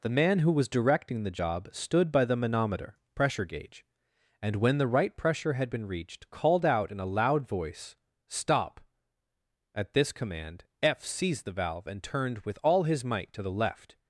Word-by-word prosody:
The 115 - -3
man 165 - +4
who 165 +1 +5
was 140 -6 +3
directing 125 0 +2
the 95 -4 -6
job 85 +1 -3
stood 170 0 +2
by 140 -3 +5
the 125 0 +1
manometer 115 -5 -1 0.2
(pressure 140 -7 +1
gauge) 85 - -12 0.6
and 105 0 -2
when 120 +7 +4
the 140 -2 +3
right 130 +4 +3
pressure 160 -2 0
had 130 -1 -2
been 115 -3 -6
reached 90 -2 -10
called 175 +4 +3
out 110 -11 +3
in 100 - -9
a 95 0 -5
loud 130 +6 +2
voice: 90 -6 -7 0.3
'Stop.' - - 0 0.9
At 105 -2 -6
this 145 +1 +4
command 85 - -9 0.2
F. 155 -1 +3
seized 175 - -2
the 100 -3 -8
valve 85 -2 -4
and 100 0 -10
turned 130 -3 -3
with 105 +1 -8
all 185 +2 +6
his 155 -6 0
might 115 -6 -3
to 105 - -9
the 95 - -5
left! 110 +4 -3
120 Hz, 185 wpm, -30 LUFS, 100-145 Hz, 0.9 s, all